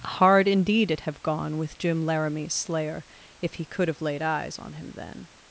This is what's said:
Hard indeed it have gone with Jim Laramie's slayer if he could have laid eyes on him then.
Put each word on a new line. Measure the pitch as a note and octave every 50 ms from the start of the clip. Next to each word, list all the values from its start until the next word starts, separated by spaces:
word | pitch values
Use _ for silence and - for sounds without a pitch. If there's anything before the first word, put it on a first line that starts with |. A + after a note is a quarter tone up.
| -
Hard | - - - F#3 F#3+ G3 G3 F#3+
indeed | G3 G3 F#3+ F3+ G3 G#3 A3+ A3 E3
it | D#3+ -
have | - E3 D3 - -
gone | D#3+ D#3 D#3 D3+ D3+ D3+
with | D#3 D#3+ D#3 -
Jim | - - E3+ E3 E3 D#3+
Laramie's | D#3+ D#3+ D#3 D#3 D3+ D3+ D#3 D3+ E3 -
slayer | - - - E3 D#3+ D#3 D3+ D#3+ - - - - - - - - -
if | - E3 -
he | - D#3+
could | - - - F3+
have | E3 D#3 -
laid | D#3+ D3+ C#3+ C#3+
eyes | D#3+ D#3+ D#3 D3 - - -
on | - - - D3
him | D#3 E3 - -
then. | - - E2+ - - F3+ - - - - -